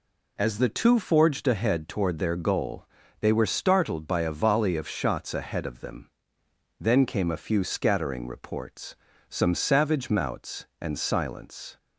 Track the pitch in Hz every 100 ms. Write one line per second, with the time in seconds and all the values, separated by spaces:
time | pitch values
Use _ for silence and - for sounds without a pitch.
0 | _ _ _ - 107 104 123 - 226 240
1 | - 156 160 139 135 104 110 85 78 -
2 | 95 80 85 87 85 92 64 57 _ _
3 | _ _ 107 110 110 - - 190 156 82
4 | 78 87 82 76 110 107 104 80 78 -
5 | 117 82 - 76 - 95 69 62 60 58
6 | - _ _ _ _ _ _ _ 101 127
7 | 127 110 87 80 - 107 90 - 117 98
8 | 76 64 60 60 - 73 64 - - -
9 | _ _ _ - 90 87 - 139 147 151
10 | - 87 69 57 - - - _ 82 73
11 | - 95 73 53 57 - - - _